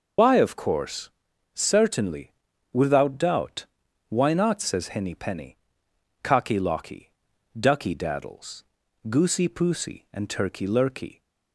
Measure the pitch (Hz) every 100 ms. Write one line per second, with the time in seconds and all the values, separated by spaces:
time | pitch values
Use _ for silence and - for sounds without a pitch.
0 | _ - 240 254 110 - 107 76 67 -
1 | - _ _ _ _ - - 202 220 226
2 | 98 73 65 _ _ _ _ 127 139 139
3 | 143 135 170 151 65 - - _ _ _
4 | _ 110 139 165 220 - - 92 - 110
5 | 95 82 - 87 67 _ _ _ _ _
6 | _ _ - 131 - 101 90 80 - -
7 | _ _ _ _ _ 117 123 143 95 76
8 | 85 71 50 50 - - _ _ _ _
9 | 113 127 175 - 175 - 175 160 - -
10 | _ 98 104 - 95 - 95 117 131 131
11 | - - _ _ _